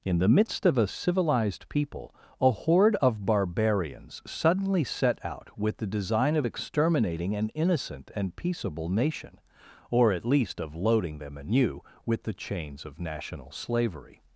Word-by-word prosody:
In 90 -2 +1
the 90 +2 +2
midst 210 - +4
of 165 -9 +5
a 110 - +4
civilized 150 - 0
people, 145 -1 -4 0.3
a 130 - +7
horde 175 - +4
of 110 -6 +2
barbarians 100 -4 0
suddenly 185 -1 +1
set - - 0
out - - -8
with 110 +1 -1
the 110 - -4
design 110 +9 +1
of 135 -5 +1
exterminating 110 - 0
an 105 +1 -1
innocent 155 - -1
and 95 -4 -4
peaceable 85 - -4
nation, 125 +11 -2 0.5
or 120 -3 +5
at 90 - -5
least 125 -4 +1
of 75 0 -7
loading 90 -4 +1
them 70 -1 -11
anew 110 - 0 0.2
with 115 -1 -1
the 110 - -4
chains 75 -7 -7
of 75 -1 -13
national 80 -3 -8
slavery. 115 - -3
110 Hz, 155 wpm, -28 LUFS, 90-145 Hz, 0.5 s, a